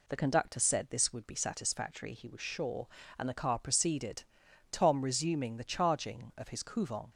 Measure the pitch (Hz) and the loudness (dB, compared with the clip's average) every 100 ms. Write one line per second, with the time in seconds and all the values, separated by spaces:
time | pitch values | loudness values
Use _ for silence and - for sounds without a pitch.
0 | _ 143 139 156 - - - 117 - 120 | _ 0 4 4 2 2 4 4 0 2
1 | - 120 - - - - 107 - 110 - | 2 2 -8 -4 -4 -2 -4 -2 -6 -6
2 | 107 113 117 113 - - 139 123 120 - | -10 -10 -12 -8 -6 -2 -2 -2 -8 -14
3 | - - 127 123 143 120 - - 170 147 | -14 -6 -4 -2 0 0 2 2 4 0
4 | 117 - - _ - - _ - 175 139 | -4 -8 -14 _ -20 -20 _ 4 6 6
5 | 131 127 160 156 120 113 120 - 175 151 | 2 0 0 0 -2 -6 -6 2 2 2
6 | 110 110 117 - 120 120 - 233 165 107 | -2 -8 -12 -12 -8 -8 -4 -2 -2 -4
7 | - | -8